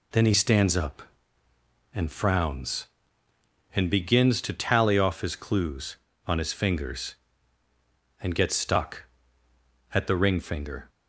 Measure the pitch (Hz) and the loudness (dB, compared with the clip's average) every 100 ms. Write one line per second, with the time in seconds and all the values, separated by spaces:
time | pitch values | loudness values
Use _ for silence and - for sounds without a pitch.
0 | _ 113 113 101 - 107 98 90 76 - | _ 2 4 4 4 4 4 2 -2 -8
1 | - _ _ _ _ _ _ _ _ 104 | -20 _ _ _ _ _ _ _ _ -6
2 | 78 - 104 92 80 67 62 - - _ | -6 -2 0 2 0 -4 -8 -10 -12 _
3 | _ _ _ _ _ _ _ - 90 98 | _ _ _ _ _ _ _ -2 0 0
4 | 87 120 127 113 - 98 - 117 110 101 | 2 4 4 2 -4 -8 0 2 4 4
5 | 95 - 85 - - 104 82 67 - - | 2 0 -8 -8 -2 -2 -2 -6 -12 -16
6 | _ _ - 82 80 - 101 82 67 64 | _ _ -2 -2 -2 -2 -2 0 -4 -8
7 | - - _ _ _ _ _ _ _ _ | -12 -16 _ _ _ _ _ _ _ _
8 | _ _ 92 85 92 - - 87 76 - | _ _ -4 0 0 -2 -2 -2 -2 -16
9 | - _ _ _ _ _ _ _ _ 98 | -20 _ _ _ _ _ _ _ _ -2
10 | - 92 98 90 - 78 71 69 - _ | 0 2 2 0 -4 -8 -8 -12 -14 _